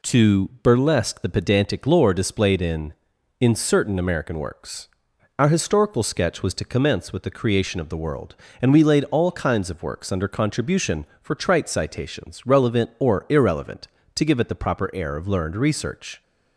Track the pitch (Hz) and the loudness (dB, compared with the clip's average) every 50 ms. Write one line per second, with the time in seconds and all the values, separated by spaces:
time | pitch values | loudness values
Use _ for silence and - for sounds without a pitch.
0 | - - - 123 110 107 101 98 95 - - - _ 123 120 123 135 156 160 123 | -4 2 4 6 6 6 6 4 0 -2 -8 0 _ 4 4 4 4 2 2 0
1 | - - - - - 95 - 107 85 - 101 98 101 - 107 92 - 131 170 180 | 0 -4 -8 -8 -8 -4 -4 -2 0 2 2 2 2 0 -4 -4 0 2 4 4
2 | 139 101 90 87 92 - - - 107 98 98 87 90 85 82 78 78 78 - _ | 4 4 2 0 -2 -4 -2 0 2 2 2 2 0 -2 -2 -4 -6 -8 -12 _
3 | _ _ _ _ _ _ _ _ 127 117 113 - - - - 190 - 104 98 92 | _ _ _ _ _ _ _ _ 2 2 2 2 0 0 0 0 0 0 -2 -2
4 | 90 92 87 78 73 - 85 78 71 - - _ - - - - - _ _ _ | -2 -2 -2 -4 -4 -6 -8 -8 -8 -8 -10 _ -18 -16 -16 -16 -16 _ _ _
5 | _ _ _ _ _ _ _ - 139 147 165 160 - - - 208 208 208 - 123 | _ _ _ _ _ _ _ 0 2 2 4 2 0 0 2 2 2 2 0 -2
6 | 107 - - - 87 82 - - - 95 - - 104 _ - 123 139 151 123 90 | -2 -2 -2 -2 -2 -2 -2 -4 -4 -4 -4 -6 -10 _ -2 0 2 2 0 -2
7 | - - - 95 - - - - - 113 101 95 95 - - 90 78 73 87 80 | -4 -8 -12 -8 -10 -10 -10 -4 -2 0 0 0 0 -2 -6 -8 -8 -6 -8 -6
8 | 80 80 69 62 - - - _ - - - - 123 127 143 160 156 151 151 147 | -6 -6 -6 -8 -10 -16 -20 _ -20 -20 -8 -2 2 4 6 6 6 6 4 2
9 | 127 - - 151 170 180 175 - - 143 120 107 92 90 85 - - 71 50 _ | 2 0 -2 0 0 0 -2 -2 -2 0 0 0 -2 -4 -8 -8 -8 -10 -8 _
10 | - - 101 92 98 98 - - 110 101 - - 113 139 185 196 - - 87 78 | -8 -6 -4 -4 -4 -4 -2 -2 -4 -2 -2 -4 -4 -2 -2 -2 -2 -2 -4 -4
11 | 71 _ _ _ _ - 156 - - - 185 160 - - - 98 80 - - - | -6 _ _ _ _ -10 -8 -4 0 0 0 0 0 -2 -4 -4 -4 -4 -8 -12
12 | 71 - - - - - - - - 120 135 139 127 120 117 120 113 - _ _ | -12 -12 -12 -16 -16 -18 -20 -12 0 2 4 4 4 4 2 0 -2 -2 _ _
13 | 143 127 101 87 - _ 147 151 123 98 82 71 67 - 50 - - _ _ _ | 2 2 2 0 0 _ 2 4 4 2 0 -2 -6 -10 -14 -16 -18 _ _ _
14 | _ _ _ - - 151 151 120 110 - 98 - - - - - 98 - - 95 | _ _ _ -2 0 0 2 0 0 -4 -4 -6 -4 -4 -4 -4 -4 -6 -4 -6
15 | 85 71 71 76 87 101 101 90 80 78 82 107 135 156 147 - - 73 - _ | -6 -6 -6 -6 -4 -2 -2 -2 -2 -4 -4 -2 -2 -2 -2 -2 -6 -8 -8 _
16 | - - - - _ _ _ _ _ _ _ | -14 -18 -18 -18 _ _ _ _ _ _ _